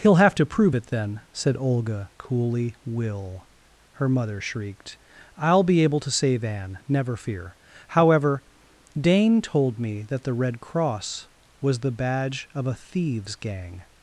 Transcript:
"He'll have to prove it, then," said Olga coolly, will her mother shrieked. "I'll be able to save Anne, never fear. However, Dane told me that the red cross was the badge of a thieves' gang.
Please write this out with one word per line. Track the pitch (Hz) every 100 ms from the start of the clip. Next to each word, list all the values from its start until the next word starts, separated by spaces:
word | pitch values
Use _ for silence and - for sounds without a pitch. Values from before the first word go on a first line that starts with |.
"He'll | 214
have | 175 202
to | - 147
prove | - 202
it, | 131 -
then," | 117 104 107 _
said | - 143 120
Olga | 131 120 113 104 98 _
coolly, | - 123 120 120 117 -
will | 123 117 113 101 95 90 _ _ _ _ _
her | - 135
mother | 131 110 104
shrieked. | - 117 101 98 - - _ - - -
"I'll | 151 185
be | 185 175
able | 160 147
to | 139
save | - 139 123
Anne, | 110 104 95 95 -
never | 139 127 117
fear. | - 95 87 - _ - -
However, | 165 165 156 143 139 _ _ _ _ _ 151
Dane | 151 190 220 226
told | - 151 131 110
me | 113 104
that | 107 131
the | -
red | 120 127 117
cross | - 165 156 107 - - - _ _ _
was | 139 123
the | 135
badge | 117 127 131 135 135 -
of | 143
a | 127
thieves' | 117 - 185 165 113 101
gang. | 101 110 95 90 90 90 _